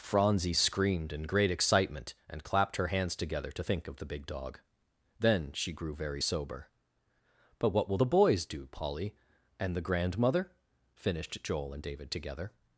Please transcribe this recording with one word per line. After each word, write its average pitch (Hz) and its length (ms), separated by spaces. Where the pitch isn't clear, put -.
Phronsie 98 560
screamed 95 560
in 78 100
great 95 280
excitement, - 640
and 76 160
clapped - 340
her 90 100
hands 95 280
together 76 360
to - 120
think - 280
of 76 80
the - 80
big 73 220
dog. 67 340
Then 92 320
she - 220
grew 78 200
very 73 300
sober. 71 480
"But 117 100
what 95 180
will 98 100
the 95 80
boys 135 400
do, 69 220
Polly?" 76 480
"And 92 160
the 87 100
grandmother?" 95 640
finished - 480
Joel 71 280
and 73 100
David 71 280
together. 78 420